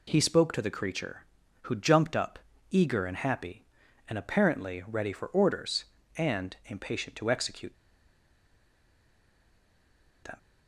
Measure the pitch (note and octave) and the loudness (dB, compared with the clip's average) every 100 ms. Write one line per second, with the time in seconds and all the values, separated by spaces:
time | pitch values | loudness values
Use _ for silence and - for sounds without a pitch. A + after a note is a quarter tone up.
0 | - D#3 - E3 D#3+ - G#2+ - G2 - | 2 2 4 4 4 0 -4 -4 -6 -4
1 | F#2 - - _ _ _ - A2+ - D#3 | -10 -12 -20 _ _ _ -6 -2 6 6
2 | D#3 A2+ F#2+ - - _ _ F#3+ D#3+ A#2 | 6 0 -2 -8 -20 _ _ 4 4 2
3 | F#2 F2+ C3+ B2 F2 - _ _ _ _ | 0 -2 -2 -2 -4 -12 _ _ _ _
4 | - G#2+ - - G3 - F#2+ F2+ G2 A2 | -8 -8 0 2 4 2 -6 -8 -6 -2
5 | G#2 F#2 - F#3+ F#3+ - - - - _ | -2 -4 -2 4 4 2 -6 -6 -8 _
6 | _ - D#3+ G2+ F#2 - - G2+ - A#2+ | _ -4 -2 -2 -4 -10 -14 -12 -6 -6
7 | - - G#2+ B2 - - - _ _ _ | -6 -6 -2 0 -2 -8 -14 _ _ _
8 | _ _ _ _ _ _ _ _ _ _ | _ _ _ _ _ _ _ _ _ _
9 | _ _ _ _ _ _ _ _ _ _ | _ _ _ _ _ _ _ _ _ _
10 | _ _ - - _ _ | _ _ -18 -18 _ _